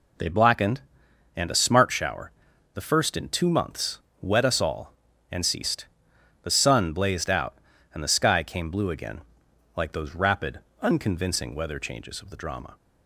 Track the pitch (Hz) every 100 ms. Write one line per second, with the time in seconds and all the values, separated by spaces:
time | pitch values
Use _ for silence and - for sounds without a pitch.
0 | _ _ 85 92 117 117 101 131 - _
1 | _ _ _ - 85 - - 123 123 -
2 | 76 50 - _ _ _ _ - - 156
3 | 147 - 69 - 175 160 - - - -
4 | _ _ 95 107 127 - 85 57 - _
5 | _ _ _ 90 87 - - - - _
6 | _ _ _ _ - - 139 131 85 80
7 | 98 90 - 92 64 _ _ _ _ 80
8 | 73 - 113 90 80 92 82 98 98 73
9 | 57 53 - _ _ _ _ - 82 82
10 | 73 82 95 98 73 - _ _ - 165
11 | 110 85 92 - 62 71 80 71 - 58
12 | - - - - 80 64 - - _ _